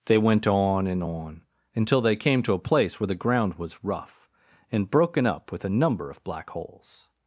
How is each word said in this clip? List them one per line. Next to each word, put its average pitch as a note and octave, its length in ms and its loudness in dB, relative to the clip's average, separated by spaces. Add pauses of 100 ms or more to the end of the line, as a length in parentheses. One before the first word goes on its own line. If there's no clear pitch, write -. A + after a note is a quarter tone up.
They A2 120 6
went G#2+ 300 4
on G2 400 2
and F#2 160 -2
on, D#2+ 400 -6 (340)
until A#2 260 2
they A2+ 140 2
came B2+ 280 0
to A2 100 0
a F2+ 60 0
place A#2 400 0
where G#2 80 -2
the F#2+ 80 -2
ground A2+ 400 0
was E2+ 280 -10
rough, - 460 -8 (420)
and G2+ 200 0
broken D#3 340 2
up E2+ 260 -4
with - 140 -8
a G2 40 -2
number G#2 400 0
of - 140 -16
black D#2+ 280 -10
holes. - 580 -14 (180)